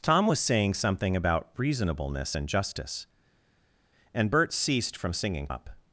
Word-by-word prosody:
Tom 185 Hz, +5 st, +5 dB
was 220 Hz, -, +4 dB
saying 105 Hz, -6 st, +3 dB
something 95 Hz, 0 st, 0 dB
about 85 Hz, -3 st, +1 dB
reasonableness 80 Hz, -, -2 dB
and 70 Hz, -, -3 dB
justice, 95 Hz, +1 st, -3 dB, 1.1 s
and 105 Hz, -2 st, +1 dB
Bert 165 Hz, +2 st, +4 dB
ceased 130 Hz, -7 st, +1 dB
from 90 Hz, -3 st, -4 dB
singing 90 Hz, -6 st, -3 dB
up. 65 Hz, -3 st, -10 dB
95 Hz, 140 wpm, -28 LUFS, 80-120 Hz, 1.1 s, Tom